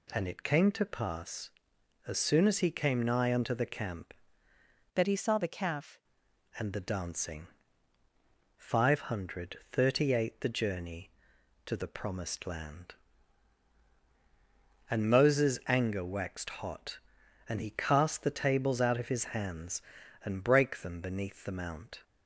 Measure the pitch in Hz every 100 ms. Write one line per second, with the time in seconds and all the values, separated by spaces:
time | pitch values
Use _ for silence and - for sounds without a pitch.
0 | - 110 92 - - 151 202 - 196 -
1 | 104 82 90 - - _ _ _ _ _
2 | - - - 151 202 196 175 - 147 123
3 | 117 123 123 123 120 120 120 - 101 85
4 | - - _ _ _ _ _ _ _ -
5 | 185 196 - 214 175 - 185 147 - -
6 | _ _ _ _ _ - 107 101 92 101
7 | 87 82 - 76 85 _ _ _ _ _
8 | _ _ _ _ _ _ - 117 123 147
9 | - 107 92 - 87 - - - 131 -
10 | 147 120 113 - 127 - 107 92 85 82
11 | - _ _ _ _ _ - 104 92 -
12 | 104 92 82 - - 82 78 76 90 -
13 | _ _ _ _ _ _ _ _ _ _
14 | _ _ _ _ _ _ _ _ - 117
15 | 107 123 147 143 147 127 - 127 117 101
16 | 90 98 90 - - - 95 - - -
17 | _ _ _ _ - 107 110 - - 143
18 | 156 - 143 - 139 135 135 123 123 123
19 | 120 123 - 113 101 82 80 - - -
20 | - - 107 95 98 131 131 - 90 87
21 | 92 92 98 - - 92 87 80 - -
22 | - _